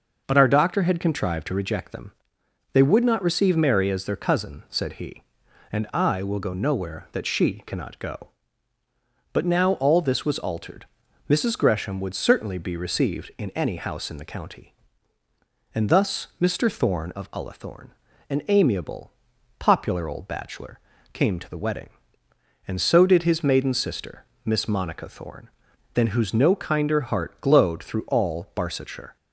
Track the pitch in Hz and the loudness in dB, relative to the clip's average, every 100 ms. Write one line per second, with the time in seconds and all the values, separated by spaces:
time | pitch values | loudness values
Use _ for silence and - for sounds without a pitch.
0 | _ _ - 131 131 139 175 202 175 170 | _ _ 2 4 6 4 4 0 0 0
1 | 170 147 92 82 - 95 98 101 - - | 0 0 -2 -2 -2 -4 -2 -4 -6 -14
2 | - _ _ _ _ _ _ 135 135 214 | -14 _ _ _ _ _ _ 4 6 6
3 | 240 226 175 - 196 160 156 104 98 95 | 4 0 -2 2 2 4 4 2 2 -2
4 | - 101 - 139 - 71 - - 80 - | -4 -4 0 -2 -2 -12 -8 -6 -6 -6
5 | 85 - _ _ _ _ _ 107 107 151 | -12 -12 _ _ _ _ _ -4 -2 0
6 | 180 95 98 101 92 90 131 123 82 80 | 0 0 -2 -2 -4 -2 -2 -2 -4 -8
7 | - 95 - - 156 104 - 90 78 - | -8 -6 -4 0 0 0 -10 -8 -10 -10
8 | 80 64 - _ _ _ _ _ _ _ | -10 -10 -14 _ _ _ _ _ _ _
9 | _ _ _ - 170 175 185 190 139 170 | _ _ _ -2 2 2 2 2 4 4
10 | 143 123 151 - 95 85 - - - _ | 2 0 -2 -2 -4 -6 -10 -16 -18 _
11 | _ _ - 151 240 - 135 107 - 95 | _ _ 0 0 2 2 2 2 -2 -4
12 | 95 - - 254 107 92 92 85 87 - | -6 -2 2 2 2 -6 -6 -6 -6 0
13 | 123 80 - - 101 - 143 87 101 76 | 0 -2 -10 -10 -8 -4 -4 -4 -8 -8
14 | - 78 71 92 85 - - _ _ _ | -8 -10 -10 -10 -10 -14 -20 _ _ _
15 | _ _ _ _ _ _ _ 113 107 170 | _ _ _ _ _ _ _ -2 4 4
16 | 202 - - _ 180 - 233 - 110 87 | 2 -6 -12 _ -2 0 -2 0 0 0
17 | 82 - 95 98 62 - 95 - - _ | -6 -10 -8 -8 -10 -10 -14 -14 -20 _
18 | _ _ _ 147 - 202 156 95 80 50 | _ _ _ -6 2 4 4 2 -2 -10
19 | - _ _ _ _ _ - 120 - 90 | -14 _ _ _ _ _ 2 4 2 -2
20 | 80 71 98 - - - - - _ _ | -2 -6 -8 -8 -8 -14 -14 -16 _ _
21 | _ - 123 87 - 85 107 104 - _ | _ -2 0 0 -6 -6 -6 -6 -10 _
22 | _ _ _ _ _ _ - 92 - 170 | _ _ _ _ _ _ -8 -4 4 6
23 | 185 180 170 160 143 135 135 127 - - | 6 6 4 2 4 4 2 -2 -4 -8
24 | - - _ _ - 107 - 101 87 82 | -12 -18 _ _ -2 0 0 -2 -2 -6
25 | - - 87 - - _ _ _ _ - | -12 -12 -14 -14 -20 _ _ _ _ 0
26 | 113 113 107 110 147 190 - 151 147 151 | 0 0 0 4 4 2 0 0 2 0
27 | 123 101 82 _ 135 147 92 85 - 110 | 0 -2 -4 _ 4 6 6 -2 -4 -6
28 | - 131 92 82 90 - 87 - - - | 0 0 0 -4 -6 -4 -4 -6 -12 -12
29 | 58 _ _ | -16 _ _